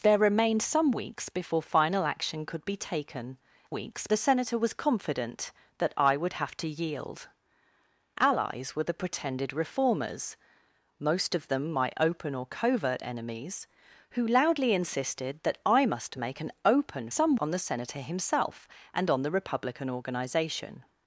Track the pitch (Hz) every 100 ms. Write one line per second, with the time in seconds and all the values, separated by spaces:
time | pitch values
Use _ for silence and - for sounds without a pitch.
0 | 208 208 214 208 226 220 - 311 320 165
1 | 101 - - 180 - 165 - 160 156 196
2 | 156 - - 156 151 160 - 202 - 165
3 | 143 135 120 131 _ _ _ 120 - -
4 | - 214 - 254 247 233 233 - 302 226
5 | - 143 117 - - _ _ _ 170 -
6 | 139 143 175 - 151 - 160 147 165 139
7 | - - - _ _ _ _ _ _ _
8 | _ - 269 208 104 120 131 - 156 165
9 | 180 - 143 131 135 139 156 - 262 180
10 | 107 113 - - _ _ _ _ _ _
11 | 147 180 - 165 - 135 151 147 127 -
12 | 160 175 151 135 127 - 233 247 139 127
13 | 127 120 117 113 147 - - _ _ -
14 | _ - 226 247 311 285 262 190 175 -
15 | 131 - 131 147 165 - - 240 262 120
16 | - 131 120 - - - 190 277 - -
17 | 113 - 320 262 151 180 - 120 123 147
18 | 127 180 - 294 - - - - - -
19 | 185 131 143 185 - 135 127 - 131 123
20 | 123 123 127 165 160 - 104 - - _